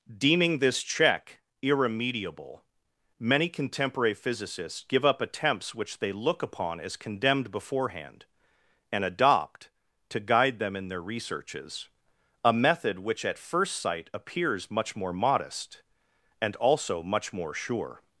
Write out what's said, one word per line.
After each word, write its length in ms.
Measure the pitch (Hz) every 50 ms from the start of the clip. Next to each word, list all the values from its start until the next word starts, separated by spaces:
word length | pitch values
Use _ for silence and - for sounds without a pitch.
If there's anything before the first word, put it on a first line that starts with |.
| _ - 113
Deeming 420 | 98 135 143 160 175 175 170 165 135
this 220 | 135 131 123 -
check 600 | - - - - 160 143 95 80 _ - - _ _ _ _ _
irremediable, 1000 | - 135 143 139 131 117 113 113 120 127 120 110 95 85 76 73 73 65 - - _ _ _ _ _ _ _ _ _ _ _ _
many 280 | 117 117 135 143 165
contemporary 680 | 175 - - 143 127 - - 139 131 - 131 123 110 101
physicists 680 | - - 131 120 107 104 90 - - 85 80 - - - -
give 160 | 127 131 131
up 160 | - 131 -
attempts 540 | 120 - - - - 151 127 92 - - -
which 240 | 117 104 - - -
they 120 | 113 98
look 300 | 98 101 113 151 180 -
upon 380 | - 110 - - 95 85 85 85
as 180 | 78 92 -
condemned 540 | - - 117 104 98 117 135 139 139 123 107
beforehand, 760 | 98 104 - - 135 131 131 117 92 85 73 65 52 - - _ _ _ _ _ _ _ _ _ _ _ _ _
and 140 | - 101 98
adopt, 640 | 92 90 95 127 139 135 92 73 - _ - - - _ _ _ _ _ _ _ _
to 100 | - 113
guide 380 | 104 104 120 117 131 135 120
them 180 | 101 110 98 98
in 120 | 98 95
their 140 | 92 92 90
researches, 840 | 85 98 117 117 - - 82 73 71 - - 73 71 76 - - - _ _ _ _ _ _ _ _ _ _ _ -
a 80 | 120
method 480 | 113 113 123 151 170 - - 113 95 90
which 240 | 92 110 110 - -
at 140 | 101 87
first 380 | - - - - 175 196 - -
sight 340 | - - 92 85 85 82 -
appears 600 | - 101 - - - 175 175 156 110 92 - -
much 240 | 107 110 110 - -
more 180 | 110 95 90 87
modest, 680 | 92 110 131 139 104 78 65 - - - - - - _ _ _ _ _ _ _ _ _ _ _ _
and 140 | 113 104 98
also 480 | - 117 127 151 147 - - 95 82 82
much 280 | 90 101 107 - -
more 220 | - 92 85 78 73
sure. 480 | - - - 123 107 78 64 60 - _ _ _ _